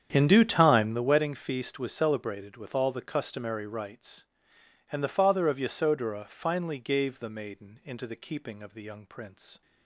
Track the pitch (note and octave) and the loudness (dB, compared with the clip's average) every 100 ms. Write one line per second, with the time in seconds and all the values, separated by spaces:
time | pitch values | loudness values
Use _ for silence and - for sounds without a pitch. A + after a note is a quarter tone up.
0 | _ C#3 D3 G#3 A3+ - D#3+ A#2+ G#2+ A#2 | _ 2 8 8 6 6 8 8 4 0
1 | B2 D3 D3+ C#3 - C3 B2 - B2 - | 2 2 2 -6 -4 -4 -4 -6 -6 0
2 | D#3 C3+ A2+ G2+ G2+ A#2 G#2 C3+ C3+ C3 | 0 2 -2 -8 -12 -16 -6 -2 -2 -2
3 | - D3+ - C3+ A#2 A2 G#2 A2+ G#2 A2+ | -4 -4 -4 -6 -6 -6 -6 -8 -8 -12
4 | - - _ _ _ _ _ _ _ D3 | -16 -18 _ _ _ _ _ _ _ -4
5 | C#3+ - F#3+ F#3+ E3 C3+ B2+ - D#3 D3+ | -2 4 4 4 0 0 -4 0 0 0
6 | A#2 G#2 G#2 - E3 F3+ E3+ C#3+ A#2+ C#3 | -2 -6 -12 -6 -4 -4 -4 -8 -2 0
7 | C#3 - A2+ A2 G#2 G2 G2+ A2+ D#3 A#2+ | -2 -4 -10 -10 -12 -14 -18 -18 -14 -10
8 | A#2 A2+ - D3+ - G#2 G#2 A2+ G#2 G#2 | -10 -10 -8 -10 -8 -12 -14 -14 -12 -14
9 | G#2 - G#2 F#2+ - - _ _ | -16 -14 -14 -14 -16 -16 _ _